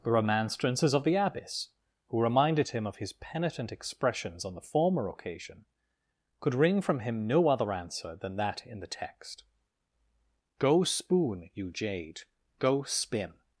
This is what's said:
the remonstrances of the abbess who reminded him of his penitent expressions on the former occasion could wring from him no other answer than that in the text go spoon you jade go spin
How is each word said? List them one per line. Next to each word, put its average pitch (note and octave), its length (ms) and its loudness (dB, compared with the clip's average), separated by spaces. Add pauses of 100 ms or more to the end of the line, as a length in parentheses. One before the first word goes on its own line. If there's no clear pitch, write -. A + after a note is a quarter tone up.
the A#2 80 0
remonstrances A2+ 800 2
of C#3+ 100 2
the D#3+ 120 2
abbess - 540 -2 (380)
who A2+ 140 0
reminded C#3 480 4
him G#2+ 180 -4
of G2 100 -8
his G2+ 160 -8
penitent D#3+ 580 -6
expressions - 720 -4
on F#2+ 120 -8
the E2 60 -10
former D#3+ 460 2
occasion - 580 -10 (720)
could B2+ 160 -2
wring F3 260 4
from D#3 180 0
him A2 280 -2
no D#3 200 6
other A#2+ 240 4
answer F2 440 -6
than F#2+ 220 -8
that G#2 280 -2
in - 140 -12
the F2+ 80 -10
text - 560 -12 (1120)
go D3+ 260 4
spoon B2 680 0
you F#2+ 180 -6
jade F2 500 -6 (380)
go C#3 240 2
spin G2 500 -4 (260)